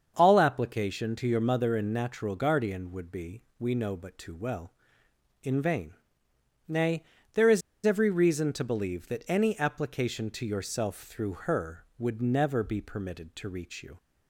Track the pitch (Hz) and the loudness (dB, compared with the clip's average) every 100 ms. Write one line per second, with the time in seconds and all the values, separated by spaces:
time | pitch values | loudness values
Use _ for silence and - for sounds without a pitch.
0 | _ - 175 202 151 131 120 117 101 - | _ 6 8 10 6 2 -4 -2 -4 -2
1 | 113 113 123 117 117 123 120 113 104 113 | -4 -2 0 2 2 2 2 0 0 -2
2 | 120 - 107 95 139 156 110 95 90 92 | -4 -4 -6 -2 0 2 0 -4 -8 -10
3 | 87 92 85 110 _ _ 120 123 107 95 | -8 -10 -10 -12 _ _ -2 0 -2 -4
4 | 92 - - 82 117 104 85 _ _ _ | -10 -16 -16 -8 -6 -6 -10 _ _ _
5 | _ _ _ _ 135 135 156 147 78 - | _ _ _ _ -2 0 0 -2 -6 -16
6 | _ _ _ _ _ _ - 160 165 165 | _ _ _ _ _ _ -6 0 0 -2
7 | _ _ _ - 226 208 - _ 214 202 | _ _ _ 4 6 6 2 _ 0 4
8 | 220 175 175 151 156 139 123 113 98 87 | 2 6 4 4 -2 -2 -2 -2 -2 -4
9 | - 120 - 185 220 202 147 - 147 - | -6 -8 0 2 2 2 -2 -2 -6 -2
10 | 120 - 110 - 113 101 - - 104 - | -4 -2 -8 -6 -4 -4 -4 -2 -4 -4
11 | - - 104 87 - 143 80 76 _ - | -16 -6 -6 -4 -2 -2 -2 -12 _ -6
12 | 117 110 123 131 147 131 104 104 - 107 | -6 -2 0 2 2 0 -2 -4 -6 -8
13 | 92 85 80 - 104 90 85 - - 90 | -8 -10 -14 -12 -8 -8 -10 -14 -16 -20
14 | _ _ | _ _